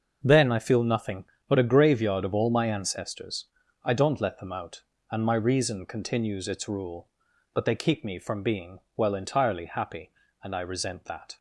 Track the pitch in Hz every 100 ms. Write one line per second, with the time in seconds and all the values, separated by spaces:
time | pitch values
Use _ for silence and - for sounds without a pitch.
0 | _ _ 123 151 131 113 - 123 117 113
1 | - 95 - _ _ 139 120 131 151 127
2 | 110 95 95 104 117 117 117 104 90 -
3 | - - 92 - - _ _ _ - 123
4 | 147 123 98 - 95 92 85 - _ _
5 | _ 110 113 113 113 131 117 101 92 110
6 | - 123 110 98 92 95 - 101 90 85
7 | _ _ _ _ _ - 120 113 - 151
8 | 104 90 - 104 101 101 87 95 _ -
9 | 107 98 95 143 127 87 85 - 107 82
10 | 80 _ _ _ 101 92 90 90 98 87
11 | - 82 - -